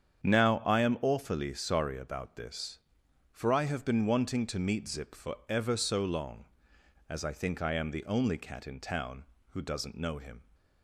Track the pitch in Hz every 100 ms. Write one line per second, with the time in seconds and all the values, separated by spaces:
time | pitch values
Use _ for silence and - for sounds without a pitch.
0 | _ _ - 107 113 113 - 110 120 120
1 | 127 139 - 80 71 65 - 85 73 65
2 | 65 67 64 - 58 - - - _ _
3 | _ _ _ - 117 135 147 139 131 113
4 | 107 120 123 127 113 95 92 107 - 76
5 | 73 - 85 - - 110 117 117 - 101
6 | 98 82 69 55 55 _ _ - _ _
7 | - 80 78 73 92 82 80 80 78 76
8 | - 110 127 80 - 64 73 67 - 85
9 | 62 65 71 - _ 95 78 73 71 -
10 | 82 76 69 60 - _ _ _